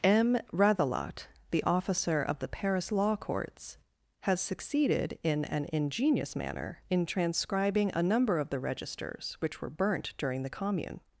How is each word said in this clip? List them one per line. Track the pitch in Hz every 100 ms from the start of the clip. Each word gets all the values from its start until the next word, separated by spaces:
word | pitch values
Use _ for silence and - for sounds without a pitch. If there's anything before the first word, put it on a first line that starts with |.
"M. | 185 214 233 247 -
Rathelot, | 170 202 196 139 85 69 - - - -
the | 165
officer | - 180 - 185 - 156
of | - 151
the | 139
Paris | - 196 185 -
Law | 202 208
Courts, | 214 - 95 - - - - _ _ _ _
has | - 185
succeeded | - - - 294 277 147 160 -
in | 165 151
an | 151 151 -
ingenious | 156 147 170 285 220 -
manner | - 67 - 76 - -
in | 180
transcribing | 170 190 170 170 - 190 196 202 202
a | -
number | 175 226 247 165
of | 147
the | 135
registers | 131 131 - - - - - -
which | 156 -
were | -
burnt | 156 196 180 - -
during | 135 131
the | 131
Commune. | - 202 190 - - _ _